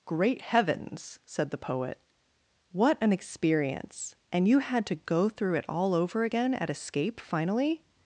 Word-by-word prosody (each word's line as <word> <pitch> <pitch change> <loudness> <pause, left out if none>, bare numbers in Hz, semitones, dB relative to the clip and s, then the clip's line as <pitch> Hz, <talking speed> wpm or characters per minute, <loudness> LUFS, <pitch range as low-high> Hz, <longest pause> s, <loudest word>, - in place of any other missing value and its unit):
"Great 190 +10 +1
Heavens!" 235 0 0
said 150 -3 -3
the - - -5
Poet. 130 0 -5 0.7
"What 235 - +4
an 220 -2 +5
experience. 160 -6 -2 0.2
And 180 +2 +3
you 265 +5 +7
had 245 -4 -1
to 180 - -2
go 170 +5 +1
through 200 -5 -1
it 150 - -2
all 185 +3 0
over 175 +6 +1
again 235 +3 +1
at 165 -10 -3
escape 145 +8 -3
finally?" 230 - -1
190 Hz, 155 wpm, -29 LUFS, 165-235 Hz, 0.7 s, you